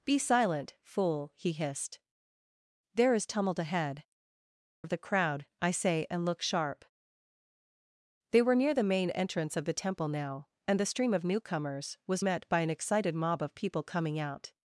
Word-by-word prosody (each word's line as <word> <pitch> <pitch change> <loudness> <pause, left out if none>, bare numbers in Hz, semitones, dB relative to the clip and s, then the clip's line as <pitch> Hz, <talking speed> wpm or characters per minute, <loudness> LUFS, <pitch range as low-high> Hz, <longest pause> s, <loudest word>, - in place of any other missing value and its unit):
"Be 280 0 +4
silent, 235 - +2
fool," 155 -7 -1
he 180 - -2
hissed. 155 - -4 0.9
"There 245 +2 +6
is 215 -4 +2
tumult 195 -4 -1
ahead. 155 -4 -2 0.8
Of 160 - -12
the 175 - -1
crowd, 165 -6 0
I 175 0 +3
say, 170 -4 +1
and 175 -1 -2
look 175 -1 -1
sharp!" - - -1 1.5
They 230 0 +8
were 250 +1 +5
near 285 +4 +4
the 250 - +3
main 190 -3 +2
entrance 170 -4 -2
of 160 - -1
the 165 - 0
temple 190 -5 -2
now, 145 -1 -5 0.2
and 200 0 +3
the 205 - +2
stream 245 +1 +1
of 180 -1 0
newcomers 155 -8 -3
was 185 0 0
met 185 -4 0
by 170 -1 +4
an 160 -1 0
excited 185 +2 +1
mob 165 0 0
of 150 - -4
people 170 -7 -3
coming 160 -3 -2
out. 145 -2 -6
175 Hz, 170 wpm, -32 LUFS, 155-200 Hz, 1.5 s, They